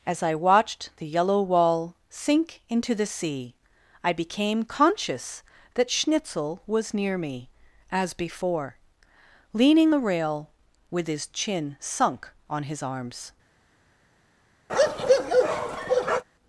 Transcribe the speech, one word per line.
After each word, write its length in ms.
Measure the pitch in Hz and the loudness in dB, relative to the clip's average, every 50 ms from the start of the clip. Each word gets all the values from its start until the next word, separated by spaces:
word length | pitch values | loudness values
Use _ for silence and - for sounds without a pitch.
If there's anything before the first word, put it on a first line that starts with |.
| _ | _
As 180 | 180 175 - 180 | -6 -4 -2 -2
I 120 | 165 160 | -2 -2
watched 540 | 156 165 185 190 214 226 - - _ - - _ | 2 4 6 6 6 6 2 -8 _ -14 -16 _
the 80 | _ 165 | _ -12
yellow 360 | 151 151 170 175 190 196 202 | -2 0 0 2 4 2 2
wall 540 | 196 180 180 175 170 165 165 165 165 170 - _ _ _ | 2 4 4 4 6 4 4 2 -2 -6 -12 _ _ _
sink 520 | - - - - 294 311 320 - - - _ _ | -16 -6 0 2 4 4 2 0 -6 -20 _ _
into 260 | 233 233 233 - 233 | -2 -2 0 0 -2
the 100 | 202 214 | -2 -2
sea, 500 | 202 - - - 160 143 135 123 123 _ _ _ _ _ _ _ _ _ _ - | -4 -4 -6 -4 -4 -4 -6 -8 -12 _ _ _ _ _ _ _ _ _ _ -2
I 100 | 175 175 | -2 -2
became 500 | 165 170 - - 208 208 208 214 226 220 | -2 -4 -6 -4 -4 -2 0 0 -2 -4
conscious 800 | - - - 294 339 415 - - - 139 120 - - - - _ _ _ - _ _ _ | -4 2 4 4 4 4 0 -4 -6 -6 -8 -8 -14 -16 -16 _ _ _ -20 _ _ _
that 160 | - 247 247 | -2 -2 0
Schnitzel 720 | - - - 311 311 302 - - - 170 147 147 165 - _ | -2 -2 0 0 0 0 -2 -4 -6 -4 -4 -4 -6 -10 _
was 280 | - 214 220 214 - - | -4 -2 -2 -2 -2 -4
near 240 | 202 202 196 190 | -2 -2 -2 -2
me, 320 | 185 165 147 131 123 127 - _ _ - _ _ _ _ _ | -4 -4 -6 -8 -10 -12 -16 _ _ -20 _ _ _ _ _
as 220 | 185 185 190 175 - | -2 -2 -2 -2 -4
before, 640 | - 175 165 - - 185 180 175 160 143 131 - _ _ _ _ _ _ _ _ _ _ _ _ _ _ _ - | -8 -8 -8 -6 -4 -4 -2 -2 -2 -6 -8 -12 _ _ _ _ _ _ _ _ _ _ _ _ _ _ _ 0
leaning 400 | 214 247 285 311 320 320 320 | 4 6 6 8 6 6 6
the 100 | 302 285 | 4 2
rail, 500 | 247 208 180 165 160 156 151 151 151 _ _ _ _ _ _ _ _ _ | 2 0 0 0 0 -2 -2 -4 -8 _ _ _ _ _ _ _ _ _
with 160 | 170 175 165 | -4 -4 -2
his 200 | 160 156 147 - | -2 -4 -4 -6
chin 500 | - _ - - 220 196 170 151 143 143 _ | -10 _ -6 -4 -2 -2 -2 -4 -6 -8 _
sunk 500 | - - - - 254 202 131 - - - _ _ _ _ | -10 -10 0 0 0 0 0 -4 -14 -20 _ _ _ _
on 160 | 151 151 147 | -6 -6 -6
his 180 | 135 156 - | -6 -8 -8
arms. 500 | 147 131 131 131 127 123 - - - - _ _ _ _ _ _ _ _ _ _ _ _ _ _ _ _ _ _ _ _ _ _ _ _ _ _ _ _ - - 587 587 - - - - 523 523 - - 359 508 - - - - - - - - - - 508 494 - - - 508 - _ _ _ _ | -6 -8 -8 -8 -10 -10 -12 -14 -18 -18 _ _ _ _ _ _ _ _ _ _ _ _ _ _ _ _ _ _ _ _ _ _ _ _ _ _ _ _ 2 2 2 2 2 -4 2 4 4 4 4 2 2 2 4 2 -2 -4 -6 -8 -8 -10 -2 0 0 0 2 0 -2 -2 -4 _ _ _ _